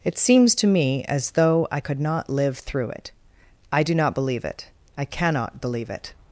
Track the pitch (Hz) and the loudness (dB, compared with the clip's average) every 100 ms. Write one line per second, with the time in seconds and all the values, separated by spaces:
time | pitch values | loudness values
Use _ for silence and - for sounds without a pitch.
0 | 175 - - 254 247 - 208 190 135 135 | -4 -2 4 6 6 4 2 4 2 0
1 | - 139 - - 160 165 160 143 - 139 | -2 -4 -2 2 4 2 0 -4 -4 -4
2 | 151 160 - 139 139 131 - 139 113 - | -2 -2 -2 -2 -2 -2 -6 -4 -4 -8
3 | - - - - - _ _ 143 156 165 | -14 -20 -20 -20 -20 _ _ 0 2 2
4 | 151 - 135 120 78 - - _ _ - | 0 0 -2 -2 -6 -10 -18 _ _ -10
5 | 139 - 170 147 113 - 127 120 113 101 | -8 -2 0 0 -4 -6 -6 -6 -6 -10
6 | - - - | -12 -20 -20